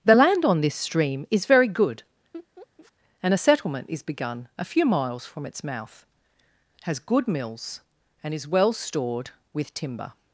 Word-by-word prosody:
The 220 - +9
land 320 - +7
on 175 -5 +4
this 150 -1 0
stream 145 -3 -1
is 210 -4 +1
very 255 +1 +8
good, 210 -1 0 1.2
and 185 +1 +3
a - - +5
settlement 195 - +2
is 160 -4 -7
begun 120 -5 -7
a 175 - -5
few 330 - +2
miles 135 - 0
from 150 -2 -11
its - - -11
mouth, 125 -7 -10 0.8
has 165 -6 -4
good 245 - 0
mills 125 - -5 0.4
and 150 0 -6
is 150 -2 -7
well 190 +7 +4
stored 125 - -5 0.2
with 150 -2 -6
timber. 120 -6 -8
155 Hz, 165 wpm, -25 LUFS, 135-210 Hz, 1.2 s, The